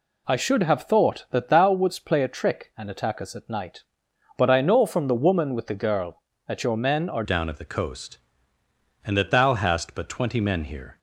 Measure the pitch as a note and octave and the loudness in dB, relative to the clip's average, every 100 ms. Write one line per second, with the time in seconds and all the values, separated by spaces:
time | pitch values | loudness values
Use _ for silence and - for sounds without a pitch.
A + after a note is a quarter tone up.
0 | _ _ - C3 - C4 D#3 C#3+ - G#3+ | _ _ -4 -4 0 0 2 0 2 2
1 | C3+ - - B2+ - D#3 G3 F#3+ F#3 - | 2 0 -4 -4 4 4 6 2 0 -2
2 | - D#3 C3 - G3+ - - - G#2 G2 | -2 0 0 -2 -2 -2 -12 -12 -12 -6
3 | A2+ - G2 - - A2 F2+ - _ _ | -6 -6 -10 -12 -8 -8 -8 -14 _ _
4 | _ _ _ - B2+ C3 C#3+ A#3+ G#3+ F3+ | _ _ _ 0 4 4 4 4 4 0
5 | C#3 A#2+ D3+ F#3+ D3 A#2+ - G2+ A2 G2+ | 0 2 2 2 0 -4 -4 -4 -2 -2
6 | F2 - _ _ - A2+ B2+ A2+ B2+ D3+ | -4 -12 _ _ -10 -4 -2 -2 0 -2
7 | F3+ - G#2+ F2 D#2+ D2+ E2+ - D#2+ C2 | -2 -4 -2 -2 -2 -6 -8 -6 -6 -8
8 | - - _ _ _ _ _ _ _ _ | -16 -20 _ _ _ _ _ _ _ _
9 | - G2+ F#2+ B2+ C3+ A2+ G2 E2+ - - | -2 0 4 4 4 4 2 0 -2 -10
10 | - - A#2+ A#2+ G2+ F2+ D2 C#2+ C2+ - | -10 -4 -2 0 0 -2 -4 -10 -14 -20